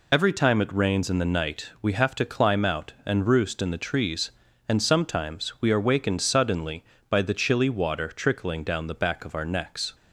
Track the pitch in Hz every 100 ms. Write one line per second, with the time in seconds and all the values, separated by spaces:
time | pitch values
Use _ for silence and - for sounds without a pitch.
0 | _ 147 190 - 135 110 98 98 98 98
1 | 95 92 87 87 78 76 - - 104 98
2 | 131 - - - 110 101 101 78 - -
3 | - 101 98 127 101 - 92 85 - 139
4 | 101 80 - _ _ _ - 110 - 160
5 | 165 87 78 85 - - 117 107 110 139
6 | 110 90 - 135 117 87 80 80 _ _
7 | _ 101 95 101 - 123 131 110 82 78
8 | 80 - 139 131 90 80 78 82 80 80
9 | 87 82 80 80 80 90 80 - - -
10 | _